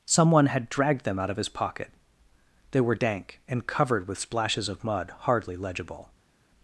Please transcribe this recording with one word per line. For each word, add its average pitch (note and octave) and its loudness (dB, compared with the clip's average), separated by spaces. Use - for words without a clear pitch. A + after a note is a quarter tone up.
Someone D#3+ 6
had B2+ -2
dragged C#3 0
them G2 -2
out F#2+ -2
of G2 -4
his G#2 -4
pocket; - -6
they C3+ 2
were A#2 2
dank G#2+ -2
and B2 -4
covered A#2+ 0
with G2 -6
splashes A2 -2
of F#2+ -8
mud G2+ -2
hardly A2 0
legible. F2+ -10